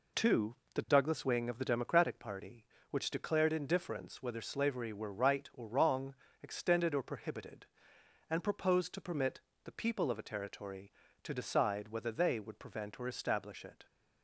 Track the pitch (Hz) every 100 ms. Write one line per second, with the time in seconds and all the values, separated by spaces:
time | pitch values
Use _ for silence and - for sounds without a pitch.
0 | _ - 233 151 107 - _ - - 143
1 | 139 156 131 120 120 117 127 120 120 170
2 | 156 - 120 98 95 117 _ _ _ 135
3 | - 131 - 156 156 156 139 175 - 104
4 | 90 - 127 113 - 135 143 123 117 101
5 | 107 98 131 139 - - 113 123 156 131
6 | 135 135 - _ - - - 175 170 143
7 | - 139 - 117 - - - _ - -
8 | _ _ _ 165 208 196 190 180 175 -
9 | - 156 131 - _ _ - - 233 220
10 | 151 107 - 110 101 - 101 95 98 _
11 | _ _ - 127 - 156 113 104 104 107
12 | 110 113 175 117 104 104 120 110 104 -
13 | 123 - - 107 104 - 95 - - _
14 | _ _